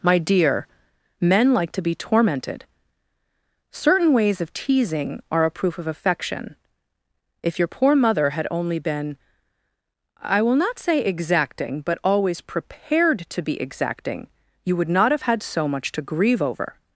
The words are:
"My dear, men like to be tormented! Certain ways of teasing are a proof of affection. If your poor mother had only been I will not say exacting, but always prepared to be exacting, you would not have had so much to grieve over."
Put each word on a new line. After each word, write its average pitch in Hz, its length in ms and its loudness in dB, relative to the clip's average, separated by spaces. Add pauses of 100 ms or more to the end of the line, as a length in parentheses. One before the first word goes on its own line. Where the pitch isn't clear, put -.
"My 180 160 4
dear, 160 500 2 (520)
men 208 340 4
like 175 200 0
to - 80 -2
be 170 140 -2
tormented! 202 680 0 (1040)
Certain 339 420 2
ways 208 280 2
of 165 120 -6
teasing 156 680 -2 (100)
are 160 140 4
a 160 60 0
proof - 260 -4
of 160 100 -6
affection. - 680 -4 (880)
If 170 140 -2
your 175 100 0
poor 277 280 2
mother 214 360 2
had 156 200 -4
only 170 280 -2
been 147 380 -4 (1040)
I 202 180 2
will 233 140 2
not 370 220 0
say 311 260 0
exacting, 156 800 -2
but 170 220 -4
always 196 380 0
prepared 302 880 -2
to - 120 -6
be 147 180 -4
exacting, - 680 -6 (360)
you 180 120 0
would 170 140 -2
not 190 220 4
have 294 120 -2
had 233 180 0
so 156 260 -4
much 139 260 -4
to - 80 -4
grieve 185 400 0
over." - 340 -4 (200)